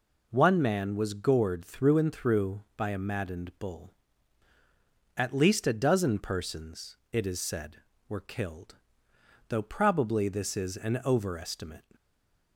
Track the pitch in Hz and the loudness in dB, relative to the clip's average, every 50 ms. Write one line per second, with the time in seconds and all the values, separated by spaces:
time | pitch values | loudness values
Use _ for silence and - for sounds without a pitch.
0 | _ _ _ _ _ _ 113 120 151 180 190 180 143 117 104 101 98 98 101 101 | _ _ _ _ _ _ 2 6 6 6 6 4 4 2 2 0 -2 -2 -2 -2
1 | 110 104 101 101 101 139 135 123 110 95 90 87 87 - - - 131 143 151 156 | -2 -2 -4 0 2 4 4 4 4 2 0 -4 -8 -14 -6 2 4 4 6 6
2 | 156 160 - - - 123 113 104 98 95 98 101 - _ _ - 110 104 101 95 | 2 2 -2 -2 0 2 2 4 2 0 -4 -8 -12 _ _ -4 -4 -2 -2 -2
3 | 95 101 101 101 98 90 92 87 87 87 _ _ 107 95 85 80 82 92 _ _ | -2 -2 -2 -2 -4 -4 -6 -8 -8 -10 _ _ -8 -8 -8 -10 -16 -20 _ _
4 | _ _ _ _ _ _ _ _ _ _ _ _ _ _ _ _ _ _ _ _ | _ _ _ _ _ _ _ _ _ _ _ _ _ _ _ _ _ _ _ _
5 | _ _ _ - 127 127 135 135 147 190 214 - - 147 117 107 120 143 180 190 | _ _ _ -4 -4 -2 2 4 4 4 4 4 0 0 0 2 4 4 4 4
6 | 180 139 107 98 - - 98 90 87 - - 80 78 80 82 - - - - _ | 4 2 0 0 -2 -2 -4 -4 -4 -6 -10 -10 -12 -14 -14 -16 -16 -18 -20 _
7 | _ _ - 117 101 95 90 90 - - 101 82 76 76 - - _ _ _ _ | _ _ -4 -2 -2 -2 -4 -4 -6 -6 -6 -8 -8 -12 -16 -20 _ _ _ _
8 | _ _ 104 98 - - - - 101 85 78 80 98 - - _ _ _ _ _ | _ _ -10 -10 -10 -10 -8 -8 -6 -6 -8 -14 -18 -20 -20 _ _ _ _ _
9 | _ _ _ _ _ _ _ _ _ _ 120 110 104 _ - - 208 208 185 160 | _ _ _ _ _ _ _ _ _ _ -4 -4 -4 _ -2 2 2 4 4 2
10 | 123 107 113 107 101 101 92 104 95 - - 107 92 92 92 - - 110 117 127 | 0 2 2 0 0 0 0 -2 -4 -4 -4 -4 -4 -4 -6 -6 -4 -4 -4 -2
11 | 123 135 127 117 101 98 87 82 82 - - - 85 80 78 80 _ _ - _ | 2 2 2 2 2 -2 -6 -8 -8 -10 -10 -12 -12 -14 -14 -18 _ _ -20 _
12 | _ _ _ _ _ _ _ _ _ _ _ | _ _ _ _ _ _ _ _ _ _ _